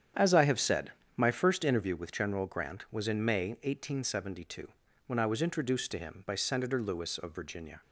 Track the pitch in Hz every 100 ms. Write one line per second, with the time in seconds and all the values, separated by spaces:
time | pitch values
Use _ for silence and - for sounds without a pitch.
0 | _ - 196 175 143 123 - 78 71 -
1 | _ - 120 - 180 180 156 120 95 85
2 | 85 - 104 98 95 - 73 95 - 110
3 | 104 107 113 104 90 120 139 147 - 139
4 | 127 104 92 90 85 - 76 _ _ _
5 | - 120 110 113 170 165 123 131 - 92
6 | 82 90 - 101 - 127 127 127 101 85
7 | 85 - 87 82 78 85 80 80 _